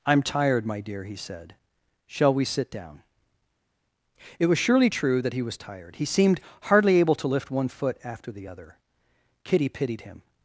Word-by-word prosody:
"I'm 145 Hz, -1 st, +4 dB
tired, 135 Hz, -5 st, 0 dB
my 105 Hz, -2 st, -6 dB
dear," 100 Hz, -2 st, -10 dB
he 105 Hz, +2 st, -12 dB
said. 85 Hz, -3 st, -13 dB, 0.5 s
"Shall 140 Hz, -2 st, +3 dB
we 135 Hz, 0 st, 0 dB
sit 135 Hz, 0 st, -3 dB
down?" 80 Hz, -9 st, -14 dB, 1.3 s
It 170 Hz, -, +2 dB
was 175 Hz, -3 st, +3 dB
surely 250 Hz, 0 st, +4 dB
true 130 Hz, -8 st, 0 dB
that 125 Hz, -2 st, -3 dB
he 125 Hz, 0 st, -4 dB
was 115 Hz, -2 st, -6 dB
tired. 90 Hz, -4 st, -16 dB
He 150 Hz, -, -4 dB
seemed 195 Hz, +1 st, +3 dB, 0.2 s
hardly 200 Hz, -4 st, +6 dB
able 160 Hz, -3 st, +3 dB
to 150 Hz, -2 st, -5 dB
lift 135 Hz, 0 st, -3 dB
one 130 Hz, -1 st, -2 dB
foot 130 Hz, -1 st, -5 dB
after 120 Hz, 0 st, -11 dB
the 100 Hz, -2 st, -15 dB
other; 95 Hz, -2 st, -18 dB, 0.7 s
Kitty 150 Hz, -8 st, +1 dB
pitied 130 Hz, -5 st, -6 dB
him. -, -, -19 dB
130 Hz, 185 wpm, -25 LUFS, 110-150 Hz, 1.3 s, hardly